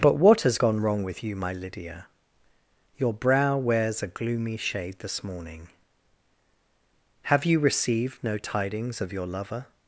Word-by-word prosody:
But 145 Hz, -2 st, +7 dB
what 210 Hz, +8 st, +9 dB
has 125 Hz, -3 st, +3 dB
gone 110 Hz, -3 st, +2 dB
wrong 105 Hz, -1 st, 0 dB
with 95 Hz, +4 st, -7 dB
you, 105 Hz, -2 st, -4 dB
my 90 Hz, -1 st, -4 dB
Lydia? 90 Hz, -2 st, -11 dB, 0.9 s
Your 125 Hz, -5 st, 0 dB
brow 135 Hz, +5 st, +3 dB
wears 115 Hz, -4 st, +1 dB
a 100 Hz, -, -3 dB
gloomy 115 Hz, +3 st, -4 dB
shade 95 Hz, -4 st, -5 dB
this 100 Hz, 0 st, -6 dB
morning. 85 Hz, -3 st, -11 dB, 1.6 s
Have 145 Hz, +1 st, +3 dB
you 165 Hz, -1 st, +4 dB
received 130 Hz, -3 st, +1 dB
no 110 Hz, -3 st, -2 dB
tidings 105 Hz, +4 st, -4 dB
of 95 Hz, -, -4 dB
your 95 Hz, -2 st, -5 dB
lover?" 100 Hz, +7 st, -7 dB
110 Hz, 150 wpm, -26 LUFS, 95-125 Hz, 1.6 s, what